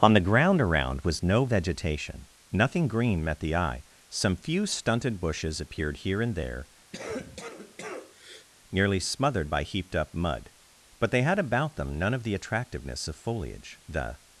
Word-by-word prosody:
On 110 +1 +10
the 100 -4 +6
ground 170 - +7
around 70 -5 +2
was 80 0 0
no 100 +9 +4
vegetation; 85 - -2 0.3
nothing 165 +4 +3
green 110 -7 +1
met 80 0 -2
the 80 -1 -2
eye, 85 -8 0 0.2
some 90 - +1
few 170 - -1
stunted 120 - 0
bushes 80 -2 -3
appeared 75 +2 -5
here 95 +3 +1
and 115 -1 -1
there, 65 0 -6 2.1
nearly 95 0 +4
smothered 95 - +1
by 75 -1 0
heaped 95 +2 -5
up 75 -2 -1
mud, 85 -5 -3 0.5
but - - +2
they 125 - +5
had 185 +10 +3
about 155 -6 +1
them 70 0 -5
none 95 +9 +1
of 130 -3 -3
the 110 -3 -1
attractiveness 110 +5 -4
of - - -7
foliage. 115 -1 -7
The - - -5
95 Hz, 160 wpm, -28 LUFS, 80-120 Hz, 2.1 s, On